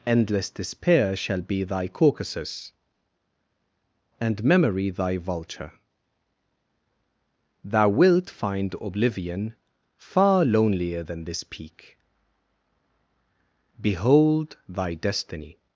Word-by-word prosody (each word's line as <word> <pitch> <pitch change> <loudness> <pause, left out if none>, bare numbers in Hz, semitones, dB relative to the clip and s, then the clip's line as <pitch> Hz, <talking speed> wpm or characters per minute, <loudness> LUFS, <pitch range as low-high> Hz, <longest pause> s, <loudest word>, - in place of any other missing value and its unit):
Endless 110 -5 +1
despair 100 - +1
shall 95 -1 -3
be 95 +2 -3
thy 95 -1 -4
Caucasus, - - -1 1.5
And 110 -2 -2
memory 120 - +3
thy 95 0 -3
vulture; 85 -2 -8 1.9
thou 105 +1 +3
wilt 180 - +5
find 95 -2 -4
Oblivion 105 -1 -3 0.5
far 190 -1 +3
lonelier 95 - +1
than 80 0 -9
this 85 0 -6
peak, 80 +2 -17 1.8
Behold 150 - +3
thy 90 -2 -5
destiny! 85 -4 -5
100 Hz, 85 wpm, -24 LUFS, 90-115 Hz, 1.9 s, wilt